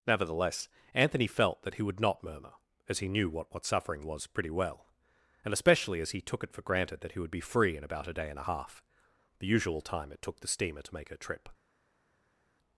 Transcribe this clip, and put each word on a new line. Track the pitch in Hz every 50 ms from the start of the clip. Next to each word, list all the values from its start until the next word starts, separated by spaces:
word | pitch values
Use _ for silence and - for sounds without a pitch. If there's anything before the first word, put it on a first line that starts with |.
| _
Nevertheless, | - 113 98 95 80 80 82 90 87 - - - - _ - _ _ -
Anthony | 123 135 156 - 127 120
felt | 104 - - 113 92 - _ -
that | 98 -
he | - 107
would | 101 92 98
not | 110 104 95 - -
murmur, | 82 78 71 65 - - - _ _ _ _ _ -
as | 98 -
he | 101 92
knew | 98 107 101 87
what | 78 82 80 _ -
what | 90 -
suffering | - - 95 - - 82 73
was | 76 78 78 73 -
pretty | - _ - 90 80
well, | 80 90 92 80 - - - _ _ _ _ _ _ _ _ _ _ _ -
and | 110 101
especially | - - 175 170 - - 110 92 82
as | 80 -
he | - 95
took | - - - - -
it | - -
for | - -
granted | - 92 92 92 - - -
that | - 82
he | - 92
would | 85 80
be | 95 87
free | - - - 120 110 92 80
in | 73 71
about | 73 82 76 73
a | 85 80
day | 82 78 76
and | 73 71
a | 71 82
half | 87 73 65 - - - _ _ _ _ _ _ _ _ _ _ _ _
the | 92
usual | 95 110 113 - 92 80 78
time | - - - 82 76 71
it | 73 -
took | - - - -
the | - -
steamer | - - 104 85 76 73
to | 73 -
make | - 78 73 -
her | 80
trip. | - - - - - _ - - _ _ _ _ _ _ _ _ _ _ _ _ _ _ _ _ _ _ _ _ _ _ _ _